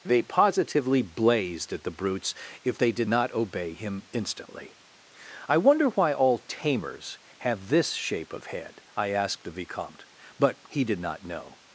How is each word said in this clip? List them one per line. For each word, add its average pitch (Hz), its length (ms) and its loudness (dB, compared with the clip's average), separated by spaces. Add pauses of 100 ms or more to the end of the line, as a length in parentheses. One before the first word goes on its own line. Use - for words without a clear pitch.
They 123 200 4
positively 147 800 2
blazed 98 680 0
at 87 120 -6
the 90 80 -6
brutes 95 420 -4 (300)
if 123 140 -2
they 120 140 4
did 110 180 -2
not 120 280 2
obey 95 400 -4
him 98 400 -8
instantly. - 640 -8 (720)
I 147 100 4
wonder 277 320 6
why 170 220 2
all 131 280 4
"tamers" 85 760 -4 (220)
have 101 300 -4
this 151 240 2
shape - 400 -6
of - 140 -12
head? - 340 -12 (120)
I 104 180 -2
asked 101 320 -2
the 87 80 -8
Vicomte, - 540 -10 (320)
but 127 300 2
he 135 160 -2
did 107 160 0
not 82 240 -6
know. 78 360 -12 (140)